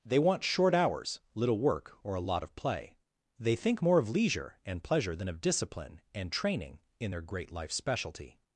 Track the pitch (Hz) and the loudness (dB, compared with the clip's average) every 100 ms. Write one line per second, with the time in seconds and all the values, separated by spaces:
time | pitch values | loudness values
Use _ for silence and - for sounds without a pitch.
0 | 110 131 165 190 - - 185 175 160 73 | 4 4 4 2 0 4 6 6 4 2
1 | - - _ 107 120 104 135 78 - - | -6 -12 _ 0 2 4 4 2 -4 -12
2 | 104 95 90 87 - - 139 87 - _ | -4 -4 0 -2 -2 -6 -4 -4 -8 _
3 | _ _ _ _ 117 117 220 240 170 175 | _ _ _ _ 0 2 2 2 4 4
4 | 107 151 226 - 69 - - 90 - 160 | 4 2 2 0 -6 -12 -8 -8 0 0
5 | 98 82 95 82 180 185 - - 73 76 | 0 -4 -6 -4 -2 -2 -4 -8 -12 -16
6 | _ 104 90 - 202 165 69 - _ _ | _ -10 -6 -4 -2 -4 -6 -14 _ _
7 | 110 87 82 95 - 82 78 - - 123 | -6 -6 -6 -8 -6 -8 -6 -6 -4 -4
8 | - - 67 _ _ | -6 -10 -16 _ _